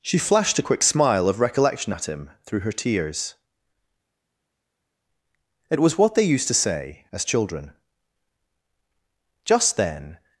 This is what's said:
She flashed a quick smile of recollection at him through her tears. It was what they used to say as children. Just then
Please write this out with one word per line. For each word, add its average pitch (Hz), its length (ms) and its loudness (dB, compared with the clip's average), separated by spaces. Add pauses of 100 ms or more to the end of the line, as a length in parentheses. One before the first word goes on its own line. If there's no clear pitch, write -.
She - 140 -2
flashed 208 400 2
a - 60 0
quick - 240 0
smile 104 440 4
of 98 140 0
recollection 123 500 2
at 104 200 -6
him 73 220 -10 (120)
through 104 180 -6
her 104 120 -6
tears. 90 640 -4 (2250)
It 151 80 0
was 160 180 4
what 214 160 4
they 220 100 2
used 147 260 0
to 131 40 0
say 76 580 -4
as - 140 -8
children. 85 480 -4 (1700)
Just - 340 2
then 78 420 -6 (220)